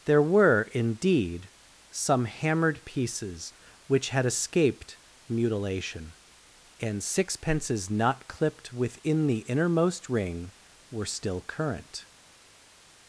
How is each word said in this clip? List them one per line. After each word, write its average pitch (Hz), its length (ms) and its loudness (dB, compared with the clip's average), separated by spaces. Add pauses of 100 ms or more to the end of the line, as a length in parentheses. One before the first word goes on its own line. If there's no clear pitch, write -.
There 147 160 6
were, 156 520 6
indeed, 113 760 0 (400)
some 127 360 0
hammered 156 600 0
pieces 104 680 -6 (340)
which 135 220 2
had 127 160 0
escaped - 720 0 (300)
mutilation; 101 880 -2 (680)
and 104 220 -4
sixpences 151 880 -2
not 113 380 0
clipped - 480 -4
within 151 540 -2
the 120 120 2
innermost 165 720 0
ring 92 420 -2 (400)
were 107 140 -6
still - 360 -6
current. - 680 -8 (1000)